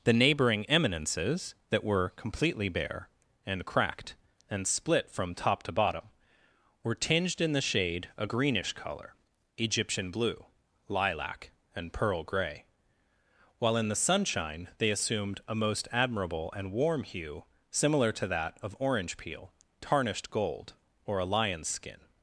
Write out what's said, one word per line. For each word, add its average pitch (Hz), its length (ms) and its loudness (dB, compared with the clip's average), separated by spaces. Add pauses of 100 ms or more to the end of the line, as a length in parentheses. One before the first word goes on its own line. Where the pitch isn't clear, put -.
The 117 100 6
neighboring 120 520 4
eminences 107 880 2 (160)
that 110 140 2
were 92 320 2
completely 110 540 0
bare, 85 400 -4 (360)
and 95 200 -4
cracked - 500 -2 (340)
and 98 180 -2
split - 440 0
from 87 240 -2
top - 280 2
to - 80 -6
bottom, 85 340 0 (800)
were 117 120 0
tinged 170 440 2
in 165 120 2
the 139 100 2
shade 90 560 0
a 107 80 -2
greenish 117 500 0
color, - 420 -10 (420)
Egyptian 104 560 -2
blue, 107 320 -2 (420)
lilac, 92 640 -2 (240)
and 85 180 -8
pearl 95 300 0
gray, 82 420 -4 (920)
while 113 160 2
in 110 140 2
the 104 80 0
sunshine 90 720 0 (100)
they 110 120 4
assumed 101 580 -2
a 113 60 -4
most 107 360 -2
admirable 98 640 -2
and 98 160 -6
warm 143 320 0
hue 80 400 -10 (260)
similar 143 440 2
to - 160 -2
that 82 340 -2
of 101 160 -8
orange 123 380 -2
peel, - 340 -12 (300)
tarnished 127 500 0
gold, 90 440 -2 (320)
or 101 120 -2
a 90 60 0
lion's 95 420 0
skin. - 420 -10 (140)